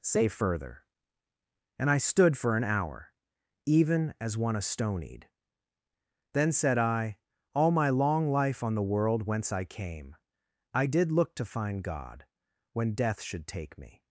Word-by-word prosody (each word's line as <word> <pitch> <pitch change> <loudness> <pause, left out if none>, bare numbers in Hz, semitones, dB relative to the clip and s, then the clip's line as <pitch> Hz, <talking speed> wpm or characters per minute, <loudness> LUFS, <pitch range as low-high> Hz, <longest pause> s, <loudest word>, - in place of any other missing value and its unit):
Say 115 - +3
further. 85 - -4 0.9
And 140 - 0
I 145 0 +5
stood 170 +1 +5
for 115 -2 +1
an 115 - +1
hour, 100 - -3 0.5
even 160 0 +3
as 110 -1 -4
one 115 0 0
astonied. 100 - -4 1.1
Then 150 +3 +3
said 140 -4 +3
I, 115 -2 0 0.4
All 155 +3 +5
my 155 -4 +3
long 145 +3 +2
life 140 -3 0
on 110 -1 -1
the 105 - -1
world 105 +3 +1
whence 110 0 -2
I 95 - -2
came, 80 -7 -11 0.6
I 135 +2 +2
did 165 +4 +2
look 170 +1 +2
to 125 - -4
find 105 -2 -5
God 60 -2 -9 0.5
when 115 -1 -1
death 110 -2 -1
should 85 -5 -8
take 80 -2 -10
me. - - -19
115 Hz, 155 wpm, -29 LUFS, 100-140 Hz, 1.1 s, I